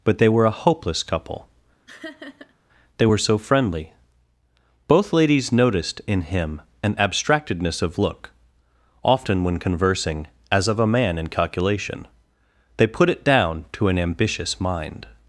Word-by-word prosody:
But 110 - +2
they 115 - +6
were 115 0 +4
a 110 0 0
hopeless 165 -2 0
couple, - - -7 1.5
they 115 - +4
were 110 -1 +4
so 105 +1 +2
friendly. 105 - -1 0.9
Both 200 0 +4
ladies 150 -5 +3
noticed 120 -9 +1
in 100 -3 -1
him 80 -3 -5 0.2
an 105 0 0
abstractedness 100 - 0
of - - -4
look, - - -3 0.7
often 120 -7 +1
when 90 -1 -2
conversing, 90 -4 -1 0.2
as 100 +1 +3
of 110 +1 -1
a 115 - +3
man 110 -7 +1
in 80 - -6
calculation; 100 +5 -3 0.7
they 115 - +5
put 175 +11 +2
it 175 - -2
down 95 - +3
to 100 - 0
an 90 -1 0
ambitious 85 -1 -2
mind. 85 -4 -6
100 Hz, 140 wpm, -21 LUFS, 85-120 Hz, 1.5 s, they